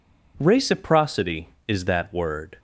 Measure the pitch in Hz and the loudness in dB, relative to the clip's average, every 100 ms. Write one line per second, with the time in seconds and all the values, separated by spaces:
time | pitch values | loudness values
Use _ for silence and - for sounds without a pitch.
0 | _ _ _ - 147 254 - 185 - 160 | _ _ _ -2 2 2 2 -4 2 2
1 | 151 - 87 80 82 _ - 101 90 87 | 2 -2 -4 -6 -10 _ -4 -2 0 -2
2 | 85 87 82 76 78 - | -2 -4 -4 -4 -10 -18